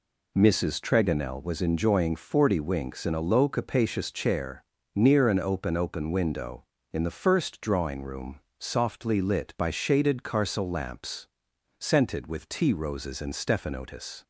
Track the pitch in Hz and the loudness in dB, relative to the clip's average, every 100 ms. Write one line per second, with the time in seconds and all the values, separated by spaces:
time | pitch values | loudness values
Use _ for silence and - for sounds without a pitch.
0 | _ _ _ 98 104 - 82 - - 120 | _ _ _ 6 6 6 -2 -2 0 2
1 | 95 78 67 65 73 82 87 82 110 98 | 4 0 -2 -6 -6 -2 0 2 2 4
2 | 82 80 - 147 143 87 76 90 65 - | 2 -2 -2 2 4 2 0 -2 -4 -6
3 | - 80 82 113 139 - - 131 113 - | -4 -2 2 2 2 -2 -2 0 0 -2
4 | - - 120 85 65 65 _ _ _ 101 | -6 -4 -2 -2 -4 -10 _ _ _ 4
5 | 123 143 123 98 85 95 95 85 87 85 | 6 6 4 2 0 -2 -2 -2 -2 -4
6 | 78 92 85 71 62 64 _ _ _ 82 | -2 0 0 -2 -6 -10 _ _ _ -4
7 | 85 - 185 185 - - 113 95 80 69 | -4 0 2 2 0 -8 0 0 0 -4
8 | 67 67 65 71 _ _ - 120 117 - | -8 -8 -8 -12 _ _ -4 -2 -2 -2
9 | 113 104 95 92 65 - 85 - - 139 | -2 0 2 0 -2 -4 -2 -2 2 2
10 | 143 127 - 110 101 - 92 85 64 62 | 2 -2 -2 -2 0 -2 -2 -4 -6 -10
11 | - - - _ _ _ _ _ - 151 | -12 -14 -16 _ _ _ _ _ 2 2
12 | 120 73 71 80 - - 160 85 76 69 | 2 -2 -4 -8 -8 0 0 2 -2 -4
13 | 69 65 73 69 - 110 - 65 65 64 | -8 -6 -6 -6 -2 -2 -2 -8 -10 -12
14 | - - | -14 -16